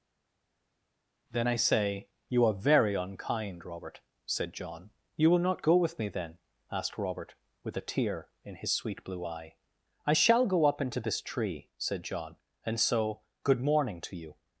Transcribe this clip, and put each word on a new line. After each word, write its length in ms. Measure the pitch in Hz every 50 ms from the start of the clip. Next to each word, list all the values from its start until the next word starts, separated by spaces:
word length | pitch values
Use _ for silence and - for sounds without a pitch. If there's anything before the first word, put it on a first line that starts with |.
| _ _ _ _ _ _ _ _ _ _ _ _ _ _ _ _ _ _ _ _ _ _ _ _ _ _
"Then 140 | - 120 117
I 120 | 123 120
say 500 | 113 - - 135 110 104 101 101 98 101 _ _ _ _ _
you 160 | 127 120 120
are 80 | 110 104
very 420 | 98 101 139 151 143 117 104 101
unkind, 720 | 92 90 95 98 - - - 120 110 110 101 90 85 -
Robert," 340 | 90 85 85 85 80 - - _ _ _ _ _
said 280 | - - - 90 87 -
John. 380 | - 92 85 82 82 90 107 _ _ _ _ _
"You 120 | - 156 160
will 100 | 175 175
not 260 | 175 185 180 -
go 120 | - 156 170
with 240 | 180 175 160 - -
me, 100 | 110 104
then?" 280 | - 95 87 80 82 _ _ _ _ _ _ _
asked 280 | 104 95 - - - -
Robert, 360 | 101 92 90 90 85 - - _ _ _ _ _
with 160 | _ 113 - 95
a 20 |
tear 480 | - - - - 123 104 95 82 80 _ _ _ _
in 120 | 104 95
his 160 | - - 101
sweet 300 | - - - 110 98 - _
blue 200 | - 92 90 87
eye. 320 | 85 82 82 82 82 _ _ _ _ _ _ _ _ _ _ _
"I 100 | 151 160
shall 340 | - - - 233 240 254
go 180 | 202 185 170 156
up 160 | 147 143 -
into 180 | 139 131 - 127
this 220 | 107 110 - -
tree," 480 | - - - 123 113 98 82 71 - _ _
said 240 | _ - - 101 90
John; 360 | 85 - 101 85 82 80 82 _ _ _ _ _ _
"and 140 | 113 113 110
so 420 | - - 123 113 110 107 107 - _ _ _ _ _
good 180 | 139 135 120
morning 400 | 123 147 151 151 139 117 92 85
to 140 | - - 98
you." 180 | 85 80 78 76 _ _ _ _ _